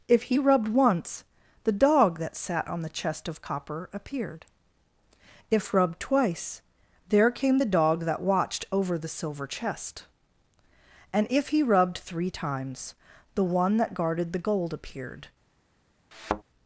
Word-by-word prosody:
If 240 -1 +6
he 250 +2 +1
rubbed 270 -5 +5
once, 230 -6 +2 0.4
the 220 - +2
dog 240 - +5
that 160 - -6
sat 170 -3 -3
on 170 - -5
the 160 - -6
chest 160 0 -5
of 160 -2 -8
copper 150 +4 -7
appeared; 200 - -8 1.0
if 220 -3 0
rubbed 180 -3 +3
twice, 265 -11 0 0.5
there 215 +2 +6
came 265 +2 +2
the 275 - +3
dog 165 -4 +2
that 160 - -2
watched 190 -1 0
over 190 -3 0
the 160 0 -8
silver 145 -3 -6
chest; - - -7 1.1
and 210 +2 +2
if 280 +2 +1
he 305 0 +3
rubbed 180 -7 +4
three 175 0 -5
times, 135 -5 -6 0.4
the 200 - +1
one 180 +4 +2
that 230 -3 0
guarded 170 -1 -2
the 185 - -3
gold 175 -4 -1
appeared. 130 -3 -12
185 Hz, 145 wpm, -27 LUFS, 165-225 Hz, 1.1 s, If